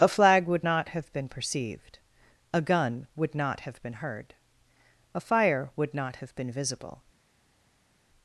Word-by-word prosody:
A - - +11
flag 190 -3 +7
would 175 -1 +1
not 165 -2 +2
have 165 -3 -7
been 140 -3 -4
perceived; 125 -2 -6 0.5
a 170 - +3
gun 145 -7 +1
would 160 -1 -2
not 145 -2 -2
have 140 -4 -12
been 120 -2 -11
heard; - - -8 0.8
a - - -4
fire 185 - +3
would 150 -1 -2
not 130 -3 -4
have 135 -1 -14
been 130 -2 -6
visible. 135 0 -5
145 Hz, 155 wpm, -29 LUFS, 130-170 Hz, 0.8 s, A